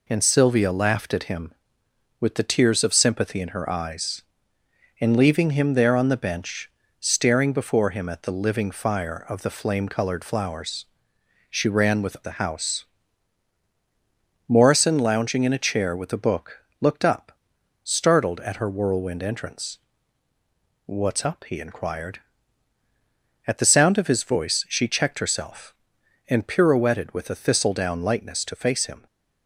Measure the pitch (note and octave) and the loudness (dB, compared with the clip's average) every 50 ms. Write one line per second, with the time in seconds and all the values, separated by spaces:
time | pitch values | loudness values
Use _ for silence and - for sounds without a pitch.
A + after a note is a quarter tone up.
0 | _ _ A#2 G#2+ - - - C#3 C3 B2+ A#2+ A2+ G2+ F#2 F#2 F#2+ G2+ G#2 A2 G#2+ | _ _ -4 0 0 2 4 6 4 6 4 2 2 2 0 0 0 0 0 0
1 | - - - F2+ - - F#2+ E2 E2 D#2 _ _ _ _ _ _ _ _ _ _ | -2 -4 -4 -4 -4 -6 -6 -6 -8 -12 _ _ _ _ _ _ _ _ _ _
2 | _ _ _ _ A#2+ A2 _ - G#2+ - - - B2+ A#2 A2 - - G#2 - - | _ _ _ _ -4 -2 _ -2 -4 -2 2 4 4 4 4 2 0 0 2 2
3 | - B2 A2 - A2 - - F#2+ F2+ E2+ - F#2 E2+ - F2+ F2 E2 D#2+ D#2+ D#2+ | 2 2 2 0 -4 -4 -4 -8 -8 -6 -8 -8 -6 -4 -4 -4 -4 -6 -8 -8
4 | - - - - _ _ _ _ _ _ _ _ _ _ _ _ _ _ _ _ | -8 -8 -8 -12 _ _ _ _ _ _ _ _ _ _ _ _ _ _ _ _
5 | A#2+ A2+ A#2 A#2 C3+ D3 D3+ F3 E3+ D#3+ C#3 C#3+ C#3+ C#3+ C3+ B2+ A#2 A#2 B2 B2 | 0 2 4 6 6 6 6 4 2 2 2 2 0 2 4 4 4 4 4 2
6 | B2+ C3 C3+ B2 - F#2+ E2+ F2+ G2 - - - - _ _ _ _ _ _ _ | 2 2 0 0 -2 -4 -4 -4 -8 -10 -12 -12 -14 _ _ _ _ _ _ _
7 | - - - - - B2 A#2+ B2+ C3+ C#3 C3 C#3 A#2+ - - A#2 G#2 G2 F2 G2+ | -2 -2 0 2 4 4 4 4 2 0 -2 -4 -4 0 0 2 2 2 -2 -4
8 | F2 F2 E2+ - - - F#2 F#2 G2+ G#2+ G#2 A#2 G#2 G2 - - - A2+ G#2 G2 | -6 -6 -8 -6 -6 -6 -4 -2 -2 0 0 0 -2 -4 -6 -4 -4 -2 -2 -2
9 | F2 E2 E2 E2 - - G#2+ F#2+ - A2+ - - - A2 G2+ G2 G2 G2 - - | -4 -6 -8 -10 -10 -10 -10 -6 -6 -8 -8 -4 -4 -2 -2 -2 -2 -2 -2 -2
10 | G2+ F#2 F2+ E2 - - - A2 G2 F2+ D#2+ E2 F2 - - - - _ _ _ | -2 -2 -4 -6 -6 -4 -4 -4 -4 -4 -8 -8 -10 -10 -12 -12 -14 _ _ _
11 | _ _ _ _ _ _ _ _ _ _ - - - A2 G2+ G#2 G#2 G#2 G#2+ G#2 | _ _ _ _ _ _ _ _ _ _ -8 -2 -2 0 2 2 2 4 2 0
12 | G2+ F#2+ - - _ F#2 F2+ - G#2 F2 D#2 D2+ - - - - - _ _ _ | -2 -4 -6 -8 _ -14 -6 -6 -6 -6 -4 -6 -6 -6 -6 -8 -10 _ _ _
13 | _ _ _ _ _ _ _ _ _ _ _ _ _ _ _ _ _ _ _ _ | _ _ _ _ _ _ _ _ _ _ _ _ _ _ _ _ _ _ _ _
14 | _ _ _ _ _ _ _ _ _ - A#2+ A2+ A#2+ C3+ D3 - - E3+ D#3+ D3 | _ _ _ _ _ _ _ _ _ 4 6 8 8 8 8 6 2 2 2 2
15 | A#2+ A2 A2 A2 A#2 A#2 - C3 B2+ B2+ C3+ C3 - - - A2+ G2 F2+ F2 F2+ | 2 2 0 0 -2 -2 -2 0 0 0 0 -2 -4 -2 -2 0 -2 -2 -4 -6
16 | F#2 - - G#2 - - F2 E2+ _ - - - _ _ _ _ - D3 - _ | -6 -6 -6 -2 0 0 0 0 _ -12 -20 -20 _ _ _ _ 0 0 0 _
17 | - E3+ A#2+ - _ - _ _ _ _ _ _ _ _ _ _ _ - - - | 0 0 0 0 _ -20 _ _ _ _ _ _ _ _ _ _ _ -6 -6 2
18 | - E3 E3+ D#3+ B2 F2+ F2 - - G2+ F#2+ - A2 G#2 F#2+ G2 G#2 G2 F#2+ F#2 | 4 4 4 4 2 0 -6 -6 -8 -10 -6 -4 -4 -4 -2 -2 0 0 0 0
19 | F#2 F#2 F2 F2 F#2 G2+ A#2 - - - - - - - - _ _ _ _ _ | -2 -4 -6 -4 -4 -6 -6 -6 -10 -12 -12 -12 -12 -12 -12 _ _ _ _ _
20 | _ _ _ _ _ _ _ _ _ _ _ _ _ _ _ _ _ - G2+ G2+ | _ _ _ _ _ _ _ _ _ _ _ _ _ _ _ _ _ -8 -4 -2
21 | G2+ G2 - - - C#3+ F3 _ - - F#2 D#2 D#2 D#2+ - - - E2+ E2 D#2+ | -2 0 -2 -2 -4 -4 -6 _ -10 -10 -10 -10 -10 -12 -12 -8 -8 -6 -6 -8
22 | D#2+ F#2 - - _ _ _ _ _ _ _ _ _ _ _ _ _ _ _ _ | -10 -12 -14 -16 _ _ _ _ _ _ _ _ _ _ _ _ _ _ _ _
23 | _ _ _ _ _ _ _ _ _ - - - - - - C#3+ D3 F3 G3+ G#3 | _ _ _ _ _ _ _ _ _ -6 -2 0 2 4 6 6 6 6 4 2
24 | F3 - C3 - - - C3 F2 D#2 F2 - - - _ - - B2 A2+ - - | 0 0 -2 -2 0 -2 -2 -2 0 -2 -4 -4 -4 _ -2 -2 -2 -2 0 -2
25 | C#3+ C#3 _ - A2 - - - - - - - - - _ _ _ _ _ _ | -2 -2 _ -6 -6 -4 -4 -6 -8 -12 -16 -20 -20 -20 _ _ _ _ _ _
26 | _ _ _ _ _ - B2+ A#2 G#2+ - - - F3+ D#3+ C#3 B2 A#2 A#2+ A#2 G#2+ | _ _ _ _ _ -2 -2 -2 0 0 2 4 4 6 4 4 4 2 0 0
27 | E2 - - F2+ - - F#2+ - - - B2 - - G#2+ F#2+ G2+ F#2+ F2+ E2+ E2+ | -4 -8 -8 -10 -8 -8 -10 -2 0 0 0 2 2 0 0 0 -2 -2 -2 -2
28 | F2 G2+ A#2 A2 - - - - - - - - - B2 B2+ - - - - - | -2 -2 -2 -2 -4 -8 -8 -8 -8 -8 -10 -4 -2 -2 -2 -2 -6 -8 -10 -18
29 | _ _ _ _ _ _ _ _ _ | _ _ _ _ _ _ _ _ _